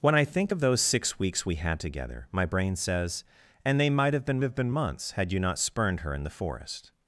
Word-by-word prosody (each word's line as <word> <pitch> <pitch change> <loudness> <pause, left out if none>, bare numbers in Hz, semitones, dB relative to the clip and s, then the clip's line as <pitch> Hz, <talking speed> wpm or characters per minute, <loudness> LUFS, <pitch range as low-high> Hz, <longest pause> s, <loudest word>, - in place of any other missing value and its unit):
When 150 +1 +6
I 150 -1 +7
think 185 +7 -1
of 200 -6 -2
those 125 -3 +5
six - - +3
weeks 95 -2 0
we 90 -3 -2
had 80 -1 -2
together, - - -8
my 95 0 +1
brain 95 +2 -1
says, 90 -1 -2 0.4
"And 135 +1 +4
they 145 - +5
might 140 0 +4
have 140 -4 0
been 135 -2 0
have 130 -3 0
been 130 -2 0
months 150 +4 -2
had 95 -3 -2
you 95 - +1
not 95 0 0
spurned 95 -7 +1
her 75 -4 -5
in 70 0 -5
the 75 - -9
forest." - - -7
95 Hz, 245 wpm, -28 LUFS, 90-140 Hz, 0.4 s, I